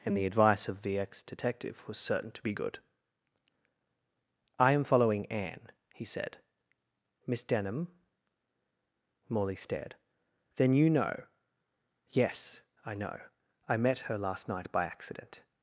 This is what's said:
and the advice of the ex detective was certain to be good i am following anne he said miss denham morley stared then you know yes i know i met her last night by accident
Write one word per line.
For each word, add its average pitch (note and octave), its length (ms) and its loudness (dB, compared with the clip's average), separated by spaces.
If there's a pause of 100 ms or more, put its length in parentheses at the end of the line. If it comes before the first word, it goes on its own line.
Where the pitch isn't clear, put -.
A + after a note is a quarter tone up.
and G2+ 140 0
the G2 80 0
advice G#2+ 420 6
of G2 140 -8
the G2 160 -2
ex - 260 -4
detective - 640 -6
was - 100 -10
certain - 340 -4
to - 100 -16
be G#2 120 -2
good - 280 -4 (1800)
i B2+ 140 6
am C#3+ 120 4
following A2+ 440 4
anne F#2 440 -6 (220)
he A#2 120 -12
said - 340 -8 (880)
miss B2 160 -2
denham A2 500 -2 (1300)
morley G2+ 280 0
stared - 400 -8 (600)
then C3 180 4
you D3+ 160 6
know D3 360 0 (840)
yes - 520 -2 (240)
i G#2+ 100 -8
know G2+ 260 -8 (460)
i A#2 100 0
met B2 220 2
her - 180 -6
last G2 320 -6
night F#2 220 -6
by F2 140 2
accident - 580 -12 (200)